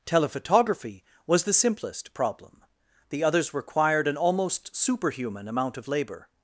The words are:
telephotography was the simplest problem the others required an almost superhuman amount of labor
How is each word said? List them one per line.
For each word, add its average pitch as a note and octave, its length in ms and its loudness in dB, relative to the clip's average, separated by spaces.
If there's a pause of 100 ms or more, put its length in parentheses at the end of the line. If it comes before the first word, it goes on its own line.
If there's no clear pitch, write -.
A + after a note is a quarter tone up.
telephotography E3 960 0 (240)
was E3+ 160 4
the G3+ 100 0
simplest - 600 -2
problem - 480 -4 (500)
the D3 120 -2
others D#3+ 300 2
required D3+ 540 0
an D3 100 -2
almost F3+ 580 0
superhuman B2+ 720 -4
amount B2 300 -4
of B2 120 -12
labor C3+ 420 -4 (140)